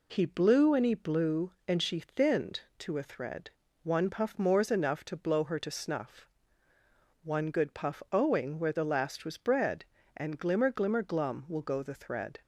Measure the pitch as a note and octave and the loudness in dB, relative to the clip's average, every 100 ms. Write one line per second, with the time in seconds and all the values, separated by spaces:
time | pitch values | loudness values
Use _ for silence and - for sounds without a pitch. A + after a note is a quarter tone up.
0 | _ - E3 - F#3+ B3+ D4+ C#4 A#3+ A3+ | _ 0 0 4 6 6 6 4 2 0
1 | - D#3+ D#3+ D#3 F3+ _ - F3 - E3+ | 0 0 2 0 -4 _ -2 -2 0 -6
2 | - - C#4+ G#3 F3 - - _ - D3 | -6 2 2 2 -2 -12 -16 _ -6 -6
3 | C3+ - A#2+ - - _ _ _ E3 E3 | -6 -10 -8 -8 -12 _ _ _ -2 0
4 | F#3+ - A3 - F#3 F#3+ G#3+ G#3 D3 D3+ | 0 -2 -4 0 2 4 2 0 0 -2
5 | - E3 E3 D#3 D3 D#3 D3+ - - C#3 | -6 -6 0 0 0 -4 -6 -8 -4 -6
6 | G#2+ - - _ _ _ _ _ _ _ | -6 -18 -20 _ _ _ _ _ _ _
7 | _ _ D#3 D3+ D#3 E3 D3+ - D3 - | _ _ -2 -2 0 0 0 0 -6 -6
8 | - F#3+ D4+ F#3+ C3 D#3 D#3+ D#3 D3+ C#3+ | -2 2 4 2 0 -2 -2 0 0 0
9 | C#3 - D#3+ - - C4+ F3 E2+ - _ | 0 -6 -10 -6 0 2 2 -4 -12 _
10 | _ - D#3 D3+ F3 G3 C4 B3 G3 A#3 | _ -8 -8 -4 0 2 2 2 0 0
11 | F#3+ E3 C#3+ A#2+ C#3 D#3 D3 C3+ C#3 C3+ | -2 -2 -2 -4 -6 -6 -2 -4 -4 -12
12 | - A#2+ G#2 - | -8 -6 -6 -10